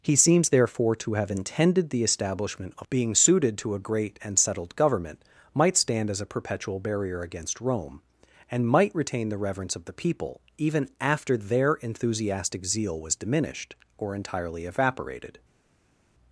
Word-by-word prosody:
He 150 - +2
seems 170 +3 +8
therefore 120 -3 +3
to 115 - -5
have 105 -1 -1
intended 160 - +1
the 120 -2 0
establishment 100 -3 -1
of - - -15
being 120 -4 0
suited 165 - +7
to 105 -3 -4
a - - -5
great 105 0 -4
and 100 -3 +2
settled 90 -5 +2
government, 110 - 0 0.3
might 160 +7 +4
stand 110 -10 +3
as 100 0 -3
a - - -6
perpetual 95 0 -6
barrier 95 -3 -4
against 85 +4 -7
Rome, 100 - -4 0.5
and 120 -1 -1
might 195 +9 +4
retain 130 -7 -2
the 105 -1 -4
reverence 95 -3 -4
of 85 - -13
the - - -13
people, 170 -2 -5 0.2
even 155 -3 -1
after 135 -2 +1
their 125 +8 +1
enthusiastic 110 -5 -4
zeal 100 -4 -1
was 80 -1 0
diminished, - - -4 0.2
or 100 -2 -6
entirely 85 -4 -7
evaporated. 130 - -3
110 Hz, 160 wpm, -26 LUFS, 95-130 Hz, 0.5 s, seems